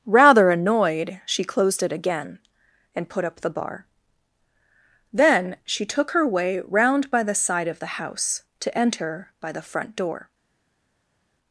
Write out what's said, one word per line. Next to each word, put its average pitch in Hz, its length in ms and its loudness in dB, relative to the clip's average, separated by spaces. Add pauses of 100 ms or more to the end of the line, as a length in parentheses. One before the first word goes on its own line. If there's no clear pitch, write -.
Rather 226 440 8
annoyed 175 760 0
she - 180 -4
closed 190 400 0
it 175 80 -2
again, 156 480 -6 (560)
and 170 140 -6
put 180 160 -4
up 165 160 -10
the - 80 -4
bar. - 360 -10 (1300)
Then 208 500 4
she - 220 -6
took 285 260 -4
her 330 180 0
way 185 340 -2
round 262 500 0
by 233 120 0
the 202 120 -4
side 175 320 -2
of 165 120 -6
the - 180 -10
house - 460 -8 (180)
to - 160 -4
enter 190 540 -2 (100)
by 160 100 -8
the 156 120 -10
front - 320 -8
door. - 340 -6 (1200)